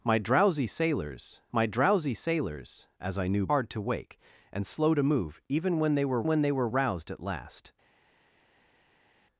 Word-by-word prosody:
My 115 -2 +4
drowsy 140 - +3
sailors 110 - -3
my 115 -2 +3
drowsy 140 - +2
sailors, 115 - -4
as 95 +1 -5
I 95 -2 -1
knew 100 0 +1
hard 135 -6 +2
to 110 -2 -5
wake, - - -5 0.3
and 100 0 -4
slow 155 +1 +3
to 145 - +2
move 125 - 0
even 165 +3 +1
when 155 -1 +2
they 140 0 +2
were 125 -3 0
when 160 -1 +3
they 145 -1 +2
were 130 -4 0
roused 115 -10 -1
at - - -9
last. - - -8
130 Hz, 165 wpm, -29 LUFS, 100-155 Hz, 0.3 s, My